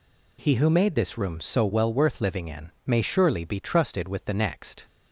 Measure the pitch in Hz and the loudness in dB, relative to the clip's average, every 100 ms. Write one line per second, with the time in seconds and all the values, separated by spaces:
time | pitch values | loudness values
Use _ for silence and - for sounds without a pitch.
0 | _ _ _ - 147 123 156 165 208 147 | _ _ _ -4 0 2 4 4 2 0
1 | 95 - 98 80 - 131 107 107 113 117 | -2 -2 -4 -4 -2 0 2 2 0 2
2 | 151 - 101 90 82 73 78 _ - 120 | 0 0 -2 -2 -8 -10 -14 _ 0 0
3 | - - 180 95 82 101 - 170 143 - | 2 2 2 2 -2 -6 0 0 2 -4
4 | 87 95 - 101 107 - - - - _ | -4 -4 -2 -2 -2 -4 -12 -12 -18 _
5 | _ | _